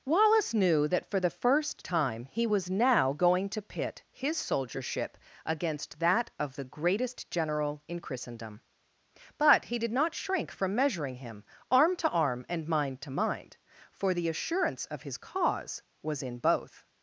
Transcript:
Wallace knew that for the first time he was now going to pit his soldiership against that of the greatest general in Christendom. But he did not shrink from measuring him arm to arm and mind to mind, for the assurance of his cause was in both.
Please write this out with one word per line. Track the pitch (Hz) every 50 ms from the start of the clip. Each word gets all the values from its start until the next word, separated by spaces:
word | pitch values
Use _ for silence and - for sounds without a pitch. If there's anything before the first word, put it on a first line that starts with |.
| _
Wallace | 262 302 381 440 427 440 453 415 -
knew | - 220 190 180 160 151 147
that | 151 180 160 -
for | _ - 190
the | 180 170
first | - _ - 247 269 302 294 - - - -
time | - 175 165 147 127 113 113 123
he | - - 226 233
was | 226 208 196 170 180
now | 185 196 240 269 247 170 135 131
going | 143 147 180 175 180 185 196 196
to | - 220
pit | - _ - 175 135 117 - - _ _ _
his | - 262 285 330
soldiership | - - - 170 139 131 123 - 135 127 - - 131 117 - - - _ - - - -
against | - 160 151 - 165 151 147 - - - 147
that | 165 170 185 220 233 - _ -
of | 151 139 -
the | - 135
greatest | 127 - 151 151 175 185 214 254 233 - - - _
general | - 170 160 156 151 151 151 147 147 147 _ -
in | 170 175
Christendom. | - - 139 120 - 127 120 110 117 110 104 104 _ _ _ _ _ _ _ _ _ _ _ - - - _
But | _ 294 311 233 170 -
he | - 233 233
did | 226 220
not | 226 254 302 339 -
shrink | - - - 381 330 170 -
from | - - 196 185 196
measuring | 233 269 285 202 180 147 135 127
him | 123 131 120 110 104 - _ - - - _
arm | - 254 302 349 370
to | - - -
arm | - 170 156 135 123 123 120
and | - 175 165 156 156
mind | 165 151 143 139 135 131
to | - 147
mind, | 131 160 214 208 139 98 - - - _ _ _ - - - _
for | _ _ - 190 180
the | 175 170 165
assurance | 160 - - - 330 381 370 180 131 - -
of | - 151 143 -
his | 147 120
cause | - - - - 381 359 233 127 95 60 - - - _ _ _ _
was | - 156 151 139 139
in | 123 120 123
both. | - 160 170 135 131 - - - _ _ _ _